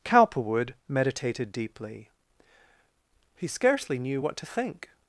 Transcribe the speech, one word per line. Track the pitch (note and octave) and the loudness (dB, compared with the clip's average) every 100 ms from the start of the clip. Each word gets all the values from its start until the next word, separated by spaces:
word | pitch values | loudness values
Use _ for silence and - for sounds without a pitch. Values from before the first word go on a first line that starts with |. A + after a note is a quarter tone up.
Cowperwood | - A#3+ A3 C#3 G#2+ A2+ A#2+ - - | 6 6 6 2 0 0 -2 -8 -2
meditated | C3+ C3 B2 B2+ A#2 A2 | 0 0 0 -4 -4 -6
deeply. | G#2+ A2 - G#2+ A2 G#2+ _ _ _ _ _ _ _ _ _ _ _ _ | -6 -8 -10 -12 -12 -18 _ _ _ _ _ _ _ _ _ _ _ _
He | _ F3 | _ -8
scarcely | - B3 C#4 - C3 | 2 2 2 -2 -4
knew | B2+ C#3 | -2 -2
what | D3 - | -2 -6
to | - | -6
think. | - A#3+ - - _ | -4 -4 -6 -18 _